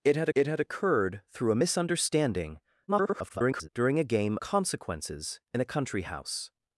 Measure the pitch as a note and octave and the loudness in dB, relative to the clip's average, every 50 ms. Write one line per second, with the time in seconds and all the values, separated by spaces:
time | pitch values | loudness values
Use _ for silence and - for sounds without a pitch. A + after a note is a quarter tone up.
0 | _ C#3+ D3 D#3 D#3+ D#3+ D3+ C3+ C#3 C#3+ D#3 D3+ D3 _ - - - F#3+ D#3+ A2+ | _ 4 2 4 0 2 2 2 2 2 0 -2 -2 _ -4 -2 0 2 4 4
1 | G2 F#2 F#2 G2+ _ _ - - B2+ A2+ G#2+ A#2 E3 F3 - - E3+ E3 F3 E3 | 2 0 -2 -8 _ _ -6 -2 2 2 4 4 4 2 2 0 0 0 0 -2
2 | - - - D3+ D3+ B2+ F#2+ F2+ E2 D#2 D#2 D2+ _ _ _ _ _ - G3+ G3+ | -2 0 2 2 2 2 0 -2 -4 -4 -8 -14 _ _ _ _ _ 0 2 2
3 | F#3+ - G3+ - - - - C3 A#2 B2+ C3 - D#2+ D#2 _ A#2+ A#2+ C3 C#3 D#3+ | 2 0 0 -4 -6 -8 -2 0 0 0 0 -2 -8 -8 _ 0 2 2 4 2
4 | D#3 A#2 A#2+ G#2+ G#2 G#2 G#2+ - - - - G3+ F#3+ - - - - - F2 E2 | 2 2 2 2 2 0 0 -2 -2 0 0 0 0 0 -4 -6 -6 -8 -6 -6
5 | - - D2+ D2 D#2 - - - _ _ - A#2+ B2+ - - D3+ C3+ - - G2+ | -6 -8 -8 -8 -10 -10 -12 -14 _ _ -2 -2 -2 0 -2 -2 -2 -2 -4 -4
6 | F2+ - F2 C#2+ C2 - - - - - _ _ _ _ _ | -4 -4 -10 -10 -8 -8 -8 -8 -10 -12 _ _ _ _ _